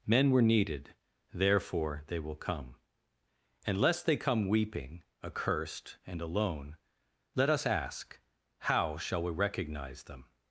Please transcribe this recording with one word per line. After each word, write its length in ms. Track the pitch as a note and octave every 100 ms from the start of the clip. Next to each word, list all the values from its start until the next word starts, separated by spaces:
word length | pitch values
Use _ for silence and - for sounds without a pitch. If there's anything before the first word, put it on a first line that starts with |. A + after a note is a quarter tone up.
Men 260 | - A#2+ C#3
were 100 | C3
needed, 480 | A2+ A2+ F#2+ D2 C#2+ - _ _ _
therefore 680 | F#2 G2 G2+ - F2 D#2 D2+ D2
they 120 | E2+
will 160 | D#2
come. 400 | D2+ - D#2+ B1+ B1 _ _ _ _ _ _ _ _
And 140 | - G2
lest 260 | C#3+ E3+
they 120 | - D3
come 300 | - A#2 F#2+
weeping, 560 | A2 G#2+ D#2 C2 E2 _ _
accursed, 720 | F2 - - E2 D#2+ - - -
and 160 | - F2
alone, 560 | E2 F#2 G#2 D#2 C#2+ D2+ _ _ _ _ _
let 140 | C3 C#3
us 160 | D3+
ask, 540 | B2+ F#2 C2+ - - - _ _ _ _
how 380 | - B2+ E2 D#2
shall 260 | - F2+
we 80 | F2
recognize 720 | E2 G#2 - D2+ D2+ C2+ C2
them? 220 | - C2 - _ _